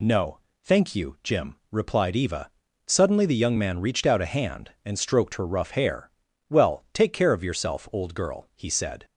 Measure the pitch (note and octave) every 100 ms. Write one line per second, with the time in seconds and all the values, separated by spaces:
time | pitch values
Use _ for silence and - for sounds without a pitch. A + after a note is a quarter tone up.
0 | G#2+ G#2+ E2 - _ _ - G3 F3+ G#2
1 | C#2+ - - G2+ C#2+ - _ G#2+ G#2 A2+
2 | F#2 G#2+ C3 D#2 - _ _ _ - -
3 | F#3+ G#3 G3 B2 A#2+ A#2+ G2+ F2 G#2 B2+
4 | D3+ A2 E2+ C#3 G#2+ - - _ G#2 G2+
5 | - B2+ G2+ - F2 F#2 F2+ - B2 C2
6 | - _ _ _ _ D3+ G2+ C#2+ _ -
7 | A3 - F3+ G2+ F2+ E2 F2+ C#2+ - G#2
8 | F2+ E2+ E2 B1 _ _ D#2+ - D2 A#1+
9 | -